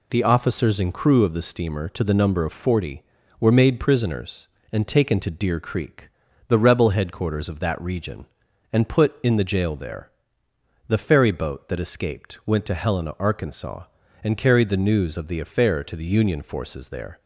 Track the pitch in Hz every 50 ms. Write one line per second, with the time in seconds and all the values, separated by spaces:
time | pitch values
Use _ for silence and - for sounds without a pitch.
0 | _ _ 123 120 110 107 120 123 - 123 - - 131 113 101 98 95 90 - -
1 | - 151 139 123 107 87 80 85 82 - - - 87 82 76 76 76 85 _ -
2 | 113 98 101 101 104 101 95 87 80 78 - - - 127 117 110 90 76 67 -
3 | _ _ _ _ _ _ _ _ 113 113 120 127 127 135 123 117 - - 139 120
4 | 113 87 73 60 60 - - - - _ _ _ _ _ - 107 107 - - 147
5 | 139 - 113 95 - 95 80 - 101 92 85 82 - - - 92 73 60 _ -
6 | - - _ _ _ _ _ _ _ _ 120 110 110 123 123 120 117 110 92 107
7 | 98 87 - - 92 82 76 76 76 - 80 76 90 82 - - 85 90 92 87
8 | - - 58 52 67 _ _ _ _ _ _ _ _ _ - 110 113 - - -
9 | 156 - - - - 120 117 107 98 90 101 92 90 82 76 67 69 60 52 50
10 | - _ _ _ _ _ _ _ _ _ _ _ _ _ _ _ _ - 113 104
11 | - - 156 139 127 110 90 80 80 76 69 - _ - 92 85 87 - - -
12 | - 82 67 - - _ - - _ 107 107 107 - - 95 80 87 110 101 90
13 | 82 78 - _ 95 104 107 - 98 76 - - - 67 50 - 87 _ _ _
14 | _ _ _ _ - 107 110 - - 135 123 120 117 98 101 95 95 104 110 104
15 | 92 82 78 95 78 76 90 80 73 - - - 123 110 85 71 71 - - 80
16 | 80 85 98 110 110 101 82 71 69 - - 71 64 - - 67 62 - 67 62
17 | 53 50 - _ _